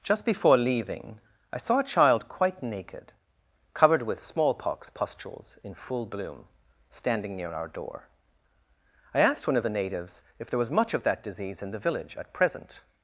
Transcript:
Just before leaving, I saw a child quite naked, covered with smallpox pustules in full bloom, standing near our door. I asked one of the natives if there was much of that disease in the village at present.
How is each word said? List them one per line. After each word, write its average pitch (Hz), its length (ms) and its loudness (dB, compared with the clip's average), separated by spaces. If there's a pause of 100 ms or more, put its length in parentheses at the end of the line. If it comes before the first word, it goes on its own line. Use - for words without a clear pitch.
Just - 220 0
before 160 320 6
leaving, 117 600 -2 (340)
I - 40 -4
saw 233 200 2
a 269 120 0
child 135 380 6
quite 185 360 -2
naked, 104 500 -10 (640)
covered 156 260 6
with 110 180 -4
smallpox - 680 -2
pustules - 760 -10
in 101 120 -12
full 120 320 -8
bloom, 87 380 -10 (440)
standing 104 460 -4
near 87 160 -6
our 80 160 -6
door. - 420 -12 (1040)
I 131 60 2
asked 185 260 2
one 135 120 2
of 117 80 0
the 107 120 -2
natives 92 460 -4 (160)
if - 120 -12
there 123 100 0
was 117 100 0
much 214 240 0
of 131 100 -4
that 101 200 0
disease 98 380 -8
in 98 100 -8
the 104 80 -8
village 123 360 -4
at - 160 -12
present. - 480 -2 (240)